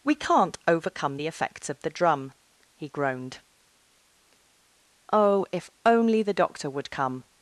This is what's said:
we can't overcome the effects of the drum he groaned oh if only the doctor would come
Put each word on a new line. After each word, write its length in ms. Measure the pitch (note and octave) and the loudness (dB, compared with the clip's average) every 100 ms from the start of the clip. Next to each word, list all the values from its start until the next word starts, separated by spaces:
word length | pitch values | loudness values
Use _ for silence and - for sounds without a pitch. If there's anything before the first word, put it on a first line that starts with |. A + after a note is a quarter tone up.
we 120 | C#4 | 0
can't 420 | D4+ - E4 F3+ - - | -2 2 4 4 0 0
overcome 500 | E3 F3+ - D3 | 0 -2 -4 -6
the 120 | C#3 D3+ | -4 -8
effects 420 | - - - - | -4 -6 -6 -10
of 120 | C#3+ | -8
the 100 | D#3+ | -8
drum 420 | - F3 C#3+ C3+ _ _ _ _ _ | 0 2 2 -4 _ _ _ _ _
he 120 | D3 | -10
groaned 520 | - C#3 B2+ C3 - _ _ _ _ _ _ _ _ _ _ _ _ _ _ _ _ - | -4 -2 -2 -10 -14 _ _ _ _ _ _ _ _ _ _ _ _ _ _ _ _ -2
oh 340 | G#3+ G3+ G3+ - | 2 4 2 -2
if 180 | F3 - _ | -8 -10 _
only 380 | A3+ A#3 A3+ A3 | 2 4 4 2
the 120 | G#3 | 0
doctor 360 | F#3+ E3+ - D3 | 0 -2 -2 -8
would 200 | C#3 - | -8 -8
come 340 | - C3 B2+ - _ | -4 -4 -4 -12 _